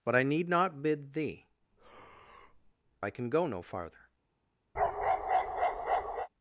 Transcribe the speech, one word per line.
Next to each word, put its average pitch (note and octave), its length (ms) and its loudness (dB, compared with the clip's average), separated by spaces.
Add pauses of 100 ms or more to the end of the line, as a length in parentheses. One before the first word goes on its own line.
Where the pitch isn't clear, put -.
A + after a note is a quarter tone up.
but A#2+ 120 2
I B2+ 80 8
need D#3 260 2
not F3 320 2
bid C#3+ 320 0
thee! C#3 320 -4 (1600)
I G#2 80 -2
can A#2+ 200 -6
go D#3+ 160 2
no G2 160 -4
farther! - 480 -10 (2250)